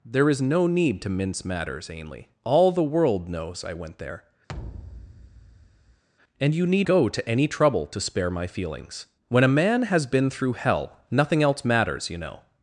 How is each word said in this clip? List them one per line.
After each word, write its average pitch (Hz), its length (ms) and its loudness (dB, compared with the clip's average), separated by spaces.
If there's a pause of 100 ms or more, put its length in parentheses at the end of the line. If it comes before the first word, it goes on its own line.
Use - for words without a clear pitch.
"There 135 260 2
is 135 100 0
no 151 240 2
need 175 380 2
to 101 60 -4
mince 95 360 -2
matters, 82 420 -6
Ainley. 78 420 -14 (140)
All 170 280 4
the 175 120 0
world 135 460 0
knows 85 340 -8
I 92 100 -8
went 82 260 -12
there, 78 240 -12 (2250)
and 147 140 2
you 175 140 0
need 190 200 2
go 170 220 4
to 110 220 -4
any 127 180 2
trouble 123 400 2
to - 140 -8
spare 90 280 -2
my 90 160 -4
feelings. 78 600 -10 (240)
When 123 160 6
a 131 100 4
man 214 280 2
has 185 220 0
been 131 240 2
through 131 240 -2
hell 85 440 -2 (120)
nothing 147 320 2
else 139 220 2
matters, 110 460 0
you 87 80 -8
know." 80 240 -10 (220)